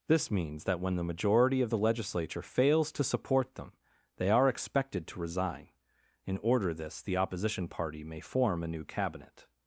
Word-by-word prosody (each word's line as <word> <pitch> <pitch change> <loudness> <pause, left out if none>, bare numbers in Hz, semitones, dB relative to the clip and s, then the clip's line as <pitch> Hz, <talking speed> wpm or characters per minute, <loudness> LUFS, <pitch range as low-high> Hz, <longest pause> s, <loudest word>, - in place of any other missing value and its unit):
This 160 -5 +3
means 80 -6 -2
that 95 -3 +1
when 95 0 -1
the 90 - -1
majority 110 +10 +3
of 120 -2 0
the 115 - +1
legislature 105 -6 -1
fails 150 +4 +3
to 145 - -1
support 130 0 0
them - - -12 0.4
they 95 +2 0
are 130 +5 +6
expected 125 - -2
to - - -10
resign, 90 +2 -3 0.6
in 95 0 -2
order 110 -7 +2
this 80 -1 -8
the 95 -2 -2
opposition 95 0 -1
party 75 -2 -6
may 80 0 -9
form 110 -10 0
a - - -4
new 80 -1 -5
Cabinet. - - -6
95 Hz, 180 wpm, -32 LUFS, 85-125 Hz, 0.6 s, are